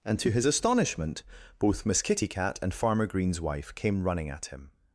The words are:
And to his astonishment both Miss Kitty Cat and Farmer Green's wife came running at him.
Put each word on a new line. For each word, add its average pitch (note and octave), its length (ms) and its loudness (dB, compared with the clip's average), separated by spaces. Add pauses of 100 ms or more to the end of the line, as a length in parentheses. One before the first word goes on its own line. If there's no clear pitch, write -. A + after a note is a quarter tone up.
And G#2+ 160 0
to B2 100 2
his A#2+ 160 2
astonishment D3 760 2 (360)
both G#2 260 2
Miss G2+ 180 2
Kitty G3+ 280 0
Cat - 340 -2
and F#2+ 120 -2
Farmer A2 320 2
Green's F#2 340 0
wife D2 340 -4
came G2 300 0
running F2 260 -2
at C#2 160 -10
him. C#2 240 -16 (240)